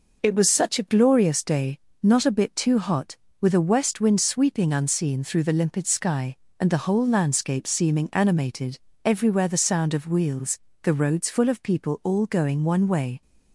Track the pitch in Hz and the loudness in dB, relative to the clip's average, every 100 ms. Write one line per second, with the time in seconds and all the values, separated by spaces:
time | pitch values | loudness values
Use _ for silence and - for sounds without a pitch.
0 | _ _ 214 202 196 - 339 - 214 214 | _ _ -2 2 2 2 -2 -4 0 2
1 | 247 262 180 147 - 147 135 143 _ _ | 4 4 2 0 -2 -2 -2 -8 _ _
2 | 196 240 285 214 196 - 247 247 185 151 | 2 2 2 0 -2 -2 0 0 0 -2
3 | - - _ _ 196 180 165 240 277 - | -4 -18 _ _ 2 2 2 0 0 0
4 | 214 208 - - 277 - 165 143 139 - | 2 2 0 0 0 0 0 0 -2 -2
5 | 151 135 135 170 156 160 165 196 175 - | -2 -4 -2 -2 0 0 0 -4 -4 -4
6 | 190 143 127 - - _ 185 165 190 208 | -2 -2 -4 -10 -20 _ 0 0 0 0
7 | 247 226 160 131 - 135 - - 165 151 | 2 2 2 -2 -2 -6 -4 -2 0 0
8 | 156 185 202 165 135 - 127 131 - _ | 0 0 2 2 -2 -6 -8 -8 -20 _
9 | 226 202 226 190 185 175 - 175 160 151 | -2 0 2 2 0 0 0 0 0 -2
10 | 160 175 165 135 131 - - _ - 147 | -2 -2 0 -4 -6 -8 -12 _ -2 0
11 | 147 165 - - 240 240 - 170 151 151 | 0 0 -2 0 0 -2 -2 -2 -2 -4
12 | 185 196 214 185 147 143 156 180 196 175 | -2 -2 0 0 0 0 0 0 0 0
13 | 127 131 _ _ _ | -2 -8 _ _ _